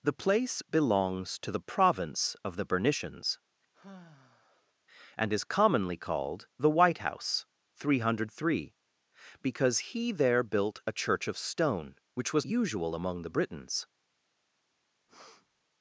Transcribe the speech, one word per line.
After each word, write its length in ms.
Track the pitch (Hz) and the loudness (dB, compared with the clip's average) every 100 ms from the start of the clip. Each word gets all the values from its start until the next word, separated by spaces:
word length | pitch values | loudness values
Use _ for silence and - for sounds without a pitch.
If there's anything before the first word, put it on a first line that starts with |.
The 100 | 143 | -2
place 500 | 139 190 214 254 - | 0 2 2 0 -6
belongs 720 | - 160 139 98 95 95 92 - | -2 2 4 4 4 -2 -6 -8
to 120 | - | 0
the 80 | 92 | 0
province 760 | - - 185 107 80 - - - | 0 4 4 4 -4 -4 -6 -4
of 120 | 101 | -6
the 100 | 87 | -6
Bernicians, 720 | 92 92 117 143 82 71 - - _ _ _ _ 196 190 170 143 127 120 _ _ _ _ _ - - - | 0 2 2 0 -6 -8 -8 -8 _ _ _ _ -20 -20 -20 -20 _ _ _ _ _ _ _ -20 -16 -4
and 160 | 110 | -2
is 140 | 104 - | -2 -2
commonly 500 | - 208 135 92 87 | 4 4 4 0 -4
called 520 | - 76 69 92 - - | -2 -2 -2 -6 -12 0
the 100 | 147 | 2
White 300 | 156 180 - | 4 2 2
House,(three 1000 | 90 - - - - _ _ _ 143 135 | -6 -6 -6 -6 -8 _ _ _ 0 2
hundred 300 | 113 110 110 | 2 0 -4
three) 440 | - 160 120 71 _ _ _ _ _ - - | -4 -2 -2 -6 _ _ _ _ _ -20 -6
because 540 | 135 - 131 120 - | -6 2 2 2 -6
he 180 | 233 233 | -6 -4
there 320 | 180 131 120 | 2 4 4
built 380 | 117 104 104 - - | 2 0 0 -2 -8
a 60 | |
church 340 | - - 92 - | -4 -2 0 -2
of 120 | 95 | -6
stone, 580 | - - 160 95 71 - _ | -8 0 0 0 -6 -14 _
which 220 | - 123 | -6 0
was 120 | 156 | 0
usual 520 | 135 233 202 104 82 | 0 -2 0 0 -2
among 260 | 82 90 87 | -2 -4 -4
the 80 | 82 | -4
Britons. 580 | 82 175 78 62 - - _ _ _ _ _ _ _ _ _ _ _ _ - - - _ _ _ _ | -4 -4 -8 -8 -10 -10 _ _ _ _ _ _ _ _ _ _ _ _ -20 -20 -20 _ _ _ _